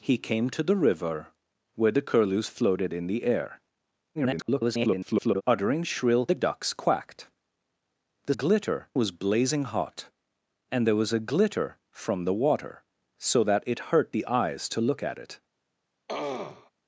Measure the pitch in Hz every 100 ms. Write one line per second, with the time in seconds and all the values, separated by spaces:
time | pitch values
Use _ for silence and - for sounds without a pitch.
0 | - 123 - 113 123 - 156 202 135 82
1 | 85 80 - _ _ _ _ - 110 120
2 | 135 120 104 98 - - 113 92 92 85
3 | 87 110 113 101 - - _ _ _ _
4 | _ 160 127 160 - 131 120 113 110 92
5 | 92 107 117 95 127 110 101 151 170 -
6 | 123 120 120 175 92 - - - - 107
7 | - - - _ _ _ _ _ _ _
8 | _ _ - 123 151 214 - 78 - 135
9 | 107 87 98 110 127 147 127 107 76 -
10 | - _ _ _ _ _ _ 127 113 107
11 | 110 113 110 147 208 - 73 - _ -
12 | - 95 90 101 143 127 60 - _ _
13 | _ _ - 131 104 101 - 120 - 165
14 | - 113 107 123 87 69 - - 117 135
15 | 78 62 58 - _ _ _ _ _ _
16 | - 156 147 127 78 - _ _